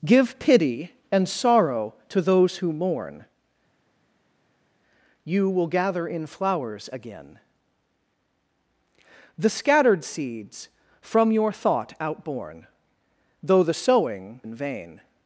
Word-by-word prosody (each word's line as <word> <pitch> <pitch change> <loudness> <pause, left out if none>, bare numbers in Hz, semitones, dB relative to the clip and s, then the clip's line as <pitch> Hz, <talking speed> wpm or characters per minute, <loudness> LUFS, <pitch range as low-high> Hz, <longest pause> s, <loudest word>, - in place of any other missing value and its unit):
Give 255 +7 +4
pity 175 - +2 0.2
and 190 -2 +2
sorrow 195 - +2
to 190 - 0
those 185 0 +3
who 175 -3 -2
mourn; 155 - -5 2.0
You 190 +4 0
will 180 -2 0
gather 180 0 -2
in 165 -2 -7
flowers 145 - -5
again 105 - -15 2.0
The 220 - +3
scattered 240 - +3
seeds 115 -9 -9 0.3
from 225 0 +2
your 215 -1 +1
thought - - -2
outborne, 150 - -8 0.8
Though 190 0 +5
the 165 -1 0
sowing 125 - 0
in 110 - -14
vain. 115 - -9
180 Hz, 100 wpm, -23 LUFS, 125-200 Hz, 2.0 s, Though